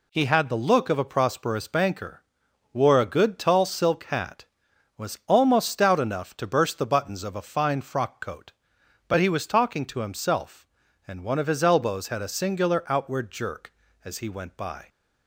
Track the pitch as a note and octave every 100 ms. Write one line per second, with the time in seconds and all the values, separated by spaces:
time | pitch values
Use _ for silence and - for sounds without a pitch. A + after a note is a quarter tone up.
0 | _ D#3 C3+ D#3+ C#3 A#2 B2+ A#3+ B2 C#3+
1 | C3+ C3+ B2+ - B2 A2 - D#3+ F#3+ -
2 | - - _ _ _ _ _ A#2+ C#3+ C3+
3 | G#2+ D3+ A3 F#3+ - F#3 F#3 - E3+ E3
4 | - C3+ F2+ - _ _ _ _ _ -
5 | G#2+ - - G#3 C4 A#3+ - - G3+ F3+
6 | A#2 F#2+ F2+ - G#2+ C#3 D#3+ - A#2+ C#3
7 | C#3 G2 G2+ F#2+ - - D3+ C#3 - C#3+
8 | A#2+ _ - A#2+ - _ _ _ _ _
9 | _ E3 F#3+ D#3+ - A3 A#3+ D#3 C3 B2+
10 | G#2+ G2 - D#3 - - _ _ _ _
11 | - F#2 F#2+ C#3 D3 D3 E3+ E3+ A#2 F#2+
12 | - A2+ G2+ - F#3+ F#3 F3+ E3+ - C#3
13 | - C3 A2+ - A2 D#2 - _ _ _
14 | F#2+ - A2+ F#2+ F2+ - G2 D2+ - _
15 | _ _